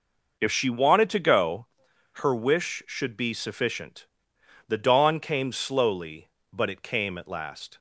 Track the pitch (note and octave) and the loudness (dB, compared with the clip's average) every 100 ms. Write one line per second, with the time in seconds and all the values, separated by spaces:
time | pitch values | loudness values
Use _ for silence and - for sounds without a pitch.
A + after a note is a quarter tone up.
0 | _ _ _ _ A2 - C3 A#2 C#3 F#3+ | _ _ _ _ -2 0 -2 2 4 6
1 | A3 G#3+ D#3+ A2+ E2+ F#2+ - _ _ _ | 4 2 4 4 4 -4 -12 _ _ _
2 | _ - D3 A#2+ A#2+ E3 - - - - | _ -4 -2 0 0 0 -2 -10 -12 -8
3 | C3 G#2 A#2+ A2 - - A#2+ - D#2 - | -8 -4 -6 -6 -10 -4 -4 -4 -12 -18
4 | - _ _ _ _ - _ A2 B2+ B2+ | -20 _ _ _ _ -20 _ 0 4 6
5 | D3+ D#3+ - C#3+ C3 - - C3+ A#2+ F#2 | 6 2 -4 -4 -2 -6 -4 2 2 0
6 | E2 D#2 _ _ _ G2 G#2 F#2+ - A#2 | -8 -14 _ _ _ -4 -4 -4 -6 -4
7 | G2+ F2 E2+ E2+ D2+ C#2+ - - | -4 -8 -10 -10 -10 -12 -18 -18